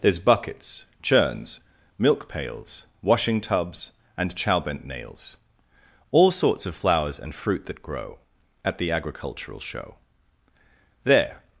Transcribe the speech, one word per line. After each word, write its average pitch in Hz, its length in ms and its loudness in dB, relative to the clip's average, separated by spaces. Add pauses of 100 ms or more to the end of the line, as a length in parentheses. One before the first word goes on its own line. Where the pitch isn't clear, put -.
There's 95 160 4
buckets, - 680 0 (160)
churns, 69 600 2 (360)
milk 147 300 2
pails, 58 580 -8 (180)
Washing 110 380 2
tubs, 90 520 -4 (220)
and 90 200 -4
Chowbent 82 500 -2
nails; - 520 -12 (760)
All 175 180 8
sorts - 380 0
of 85 80 -6
flowers 78 440 2
and 78 140 -10
fruit - 340 -2
that - 160 -10
grow, 57 340 -8 (480)
At 95 140 -2
the 85 120 0
Agricultural 73 680 -6
Show. - 380 -12 (1040)
There 107 380 4 (180)